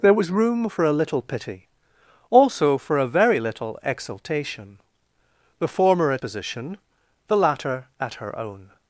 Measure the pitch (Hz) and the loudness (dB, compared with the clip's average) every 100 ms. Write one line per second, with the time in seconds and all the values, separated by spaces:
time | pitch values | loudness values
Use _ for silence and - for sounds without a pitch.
0 | 202 214 170 190 233 233 226 - 160 147 | 6 4 2 0 0 0 -4 0 0 2
1 | 156 139 - 123 - 92 _ _ _ _ | -2 -4 -6 -10 -8 -14 _ _ _ _
2 | _ _ _ 247 269 - 147 139 - 147 | _ _ _ 6 6 4 2 2 0 -2
3 | 127 151 226 160 113 107 110 - 135 127 | 0 2 2 2 -2 -6 -10 -6 -6 -6
4 | - 98 - 151 143 - 101 101 _ _ | -10 -12 -6 -6 -6 -12 -18 -20 _ _
5 | _ _ _ _ _ _ 120 - 185 180 | _ _ _ _ _ _ -6 2 4 4
6 | 151 131 110 104 - 120 135 202 _ _ | 2 -2 -6 -10 -10 -10 -12 -14 _ _
7 | _ _ _ 214 170 139 139 131 131 _ | _ _ _ 2 2 0 -6 -6 -10 _
8 | 123 - 107 - 113 98 95 _ | -10 -8 -10 -8 -10 -12 -20 _